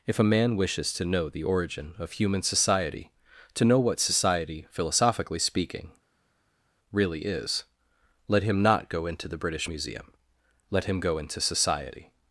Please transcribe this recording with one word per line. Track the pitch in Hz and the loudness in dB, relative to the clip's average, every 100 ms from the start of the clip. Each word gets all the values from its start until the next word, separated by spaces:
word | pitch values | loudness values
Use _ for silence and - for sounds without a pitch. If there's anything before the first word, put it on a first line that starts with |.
| - | -4
If | 110 | 2
a | |
man | 107 107 120 104 | 4 4 2 2
wishes | 92 - 76 | 0 -2 -6
to | - | -4
know | 87 92 78 | -2 -2 -2
the | - | -4
origin | 82 92 85 - 78 85 | -2 0 -2 -8 -12 -10
of | 85 | -12
human | - 104 98 | -2 0 0
society, | - - - 95 80 - - _ _ - - | 0 0 2 2 0 -6 -14 _ _ -20 -14
to | - | 2
know | 117 127 | 6 6
what | 120 - | 4 0
society, | - 92 98 87 80 80 - | 0 2 2 0 -2 -10 -10
philosophically | - 82 - 120 113 85 85 | -6 -2 2 2 2 -6 -2
speaking, | - - 85 - 80 _ _ _ _ _ _ _ _ _ _ | -2 -2 -4 -6 -14 _ _ _ _ _ _ _ _ _ _
really | 101 98 80 | 2 2 0
is, | 101 82 - - - _ _ _ _ _ - | -4 -4 -4 -6 -8 _ _ _ _ _ 0
let | 104 | 2
him | 107 98 | 4 4
not | 104 104 - | 4 4 0
go | 85 85 | -4 -4
into | 82 - | -6 -8
the | 82 | -6
British | 87 80 - | -4 -4 -6
Museum; | 78 62 - - _ _ _ _ _ _ | -6 -8 -10 -14 _ _ _ _ _ _
let | 95 | -2
him | - 95 | 0 -2
go | 87 80 | 0 -2
into | 73 85 | -4 -4
society. | - 82 - 73 67 - - _ _ | -4 0 0 -2 -6 -14 -20 _ _